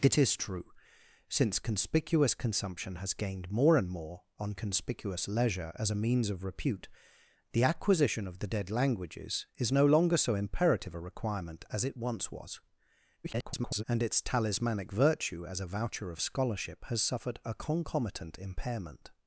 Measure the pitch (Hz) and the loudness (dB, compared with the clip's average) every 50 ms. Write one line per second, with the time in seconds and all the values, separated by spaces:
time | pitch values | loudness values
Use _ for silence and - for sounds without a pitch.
0 | - 135 - 151 139 - - - - - 95 87 - - - - - - - - | 6 6 6 6 4 4 2 -2 -4 -6 -4 -6 -6 -10 -16 -20 -20 -20 -20 -20
1 | - - _ _ _ _ - - 131 104 98 - - 113 107 - - - - 160 | -20 -20 _ _ _ _ 2 2 2 4 2 -2 -2 -2 -2 -2 -2 0 0 0
2 | - - - 156 147 123 - - - 117 104 - - 95 90 - - 95 92 85 | 2 2 4 4 4 4 2 0 -2 0 0 0 -2 -4 -6 -6 -8 -8 -6 -6
3 | 95 95 - - 104 98 95 95 87 87 101 113 135 160 165 135 98 90 92 87 | -4 -4 -4 -2 -2 -4 -4 -6 -6 -2 2 4 6 8 6 6 4 0 -4 -6
4 | 78 78 87 - _ _ _ _ 107 104 101 - - 101 92 - - - 123 - | -6 -8 -10 -12 _ _ _ _ -6 -4 -4 -4 -4 -2 -2 -2 -2 -4 -8 -4
5 | - 101 92 - - - 104 117 123 120 90 90 82 80 - - 113 98 104 101 | -4 -4 -4 -4 -4 -2 0 2 2 2 2 -2 -6 -6 -4 -2 -2 0 0 2
6 | 107 117 123 123 117 101 101 87 95 95 - - - 143 107 - - - - - | 2 2 4 2 2 0 -2 -2 -4 -6 -6 -2 -2 -2 -2 -2 -8 -18 -20 -20
7 | - - _ _ _ _ _ _ _ _ - 113 120 143 160 - - - 190 160 | -20 -20 _ _ _ _ _ _ _ _ 2 4 4 4 2 2 4 4 6 6
8 | 147 117 - 117 98 95 90 92 - 95 - 104 95 87 104 120 135 143 120 90 | 6 4 2 -2 -4 -6 -6 -6 -4 -2 -2 -2 -2 0 0 2 2 2 2 0
9 | 90 82 - - 82 - - - - _ _ - 127 110 135 139 143 143 147 156 | -2 -8 -8 -12 -8 -6 -6 -8 -8 _ _ -4 0 2 4 6 6 6 6 6
10 | 175 170 170 156 - - 104 101 101 98 - - 180 170 127 98 - 92 85 85 | 6 4 4 2 2 2 2 0 0 0 0 2 4 4 4 2 -2 -8 -8 -8
11 | 85 90 _ - - 110 104 98 85 82 80 78 - _ - 104 113 135 - 127 | -10 -10 _ -4 -4 -2 -2 -2 -4 -6 -8 -12 -10 _ -4 -2 -2 -4 -4 -4
12 | 113 123 117 95 - - - - - - - - _ _ _ _ _ _ _ _ | -4 -4 -4 -4 -6 -8 -8 -12 -12 -12 -14 -16 _ _ _ _ _ _ _ _
13 | _ _ _ _ - - - 123 - - - - 123 - - - 107 - 120 113 | _ _ _ _ -8 -4 -4 -4 -4 -4 -6 -6 -4 -4 -4 -6 -2 0 0 0
14 | 117 107 - - - - - 120 113 107 98 - 113 117 110 101 95 101 98 104 | 0 0 0 -2 -2 0 0 2 2 2 0 0 0 0 0 -2 -4 -4 2 4
15 | 135 156 156 - - - 90 85 85 82 92 95 95 85 92 104 113 117 - - | 4 4 4 2 -2 -6 -6 -6 -8 -6 -6 -6 -6 -4 -4 -4 -4 -4 -4 -6
16 | 107 90 82 - - - - 135 131 123 107 95 - - 82 _ - - 123 113 | -8 -8 -6 -6 -6 -4 -2 0 0 0 0 -2 -6 -8 -10 _ -6 -4 -2 -2
17 | - - 131 117 - 123 117 - _ 117 113 - - - 156 170 160 - - 147 | 0 -2 -2 -2 -4 -6 -6 -4 _ -8 -6 -4 -2 0 0 0 0 0 -2 0
18 | 123 101 - - - 82 - - 98 95 90 - - 127 120 110 90 78 69 - | -2 -2 -4 -6 -10 -10 -8 -8 -8 -4 -4 -2 -2 -2 -2 -4 -4 -8 -10 -14
19 | _ - - _ _ | _ -20 -20 _ _